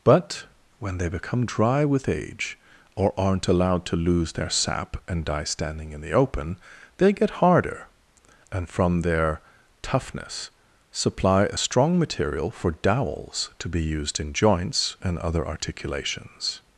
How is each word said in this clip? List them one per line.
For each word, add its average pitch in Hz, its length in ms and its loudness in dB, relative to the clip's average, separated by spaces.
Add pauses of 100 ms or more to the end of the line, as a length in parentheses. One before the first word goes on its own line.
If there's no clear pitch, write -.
But - 420 4 (340)
when 95 180 -6
they 90 120 -2
become 113 360 -2
dry 123 400 2
with 139 240 0
age, - 500 -6 (360)
or 98 220 2
aren't 95 300 2
allowed 90 380 4
to - 100 -2
lose 85 380 2
their 82 160 -4
sap - 480 -2 (100)
and 85 160 -2
die 76 200 -2
standing 78 480 -6
in 76 100 -12
the 78 100 -8
open, 90 480 0 (380)
they 196 160 4
get - 280 0
harder, 180 460 2 (640)
and 87 160 -4
from 87 340 2
their 80 400 0 (400)
toughness - 680 -6 (400)
supply 98 540 2
a - 120 -4
strong 165 440 2
material 76 500 -2
for - 220 -2
dowels - 880 -2
to - 100 -8
be 82 140 -2
used 78 360 -4
in 76 140 -6
joints 90 680 0
and 87 160 -2
other 82 280 -2
articulations. - 1160 -8 (160)